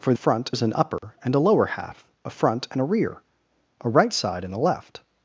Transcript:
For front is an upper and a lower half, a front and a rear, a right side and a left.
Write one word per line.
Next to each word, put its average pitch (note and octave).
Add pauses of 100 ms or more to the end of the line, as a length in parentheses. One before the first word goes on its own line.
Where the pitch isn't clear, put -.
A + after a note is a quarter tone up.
For B2+
front A#2+
is A#2
an G#2+
upper - (120)
and B2+
a C#3+
lower D#3
half, - (180)
a C3
front B2
and C3+
a C3
rear, E3+ (600)
a A#2+
right F#3
side F#2
and F#2
a G2
left. - (220)